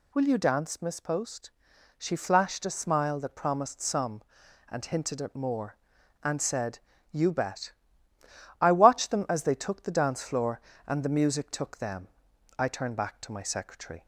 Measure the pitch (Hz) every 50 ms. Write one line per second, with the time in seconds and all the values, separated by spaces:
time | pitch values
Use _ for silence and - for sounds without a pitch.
0 | _ _ _ 285 277 285 262 214 - 143 127 143 156 - - - 170 170 - -
1 | _ - 165 180 226 - - - - - _ _ _ _ _ _ - _ _ _
2 | - - 175 165 - - 180 185 196 185 - - - 190 - - - 175 160 151
3 | 147 147 147 143 139 135 _ - - 151 139 139 139 - - - - - - 147
4 | 131 117 107 113 - _ _ - - - - _ _ - - 120 - - - 160
5 | 151 - 147 135 143 113 _ 139 131 131 120 110 104 104 - _ _ _ _ _
6 | _ _ _ _ - 147 151 143 - - - 131 120 117 117 - _ _ _ _
7 | _ _ - 151 160 185 165 - 110 98 95 - - - _ _ _ _ _ _
8 | _ _ _ _ - - - - - - - _ 165 175 175 175 202 240 247 -
9 | - - - 208 190 - 175 156 - 151 139 - - - 196 - - - 170 170
10 | 147 139 127 - - - 139 123 117 117 117 - _ - - - _ - 139 147
11 | 139 139 147 147 147 147 139 147 135 _ - - 139 - - _ 123 104 95 95
12 | 95 - _ _ _ _ _ _ _ _ _ - 131 131 - - 131 123 117 107
13 | 104 101 - _ - - 110 101 95 - - 101 95 - - _ - - 82 85
14 | _